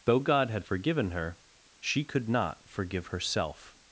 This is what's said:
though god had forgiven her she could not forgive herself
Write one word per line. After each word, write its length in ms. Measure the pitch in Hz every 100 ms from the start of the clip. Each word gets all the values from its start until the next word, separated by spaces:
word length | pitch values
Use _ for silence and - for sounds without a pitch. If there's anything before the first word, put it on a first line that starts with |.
though 140 | - 123
god 300 | 147 143 127
had 160 | 107
forgiven 480 | - 95 120 160 101
her 260 | 87 82 87 - - - -
she 240 | - 143
could 240 | 147 135 110
not 400 | 120 87 - -
forgive 400 | - 90 95 85
herself 680 | 90 - 110 78 - - - -